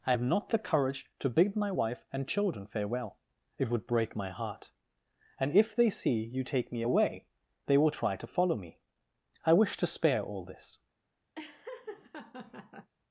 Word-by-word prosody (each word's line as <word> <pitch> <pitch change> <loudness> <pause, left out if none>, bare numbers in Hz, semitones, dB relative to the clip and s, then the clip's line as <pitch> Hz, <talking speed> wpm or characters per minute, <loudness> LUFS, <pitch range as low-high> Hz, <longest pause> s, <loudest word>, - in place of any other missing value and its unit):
I 130 - +4
have 125 -1 +3
not 130 +12 0
the 225 - +2
courage 140 -9 -1
to 135 - 0
bid 185 - +3
my 205 -2 0
wife 115 -9 -2
and 135 0 -4
children 190 - -1
farewell; 110 +4 -4 0.4
it 130 -3 -1
would 120 -3 -1
break 115 -2 0
my 100 -3 -4
heart! 95 - -8 0.7
And 145 +7 +1
if 215 +1 +5
they 240 -1 +5
see 115 - 0
you 130 +3 -4
take 125 -2 -2
me 120 -1 -4
away, 120 +2 +1 0.4
they 140 0 +5
will 155 +1 +5
try 95 - -1
to - - -9
follow 180 -4 +1
me. 90 -6 -12 0.7
I 160 - +6
wish 205 +6 +5
to - - 0
spare - - +2
all - - -7
this. - - -8
130 Hz, 170 wpm, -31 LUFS, 115-180 Hz, 0.7 s, I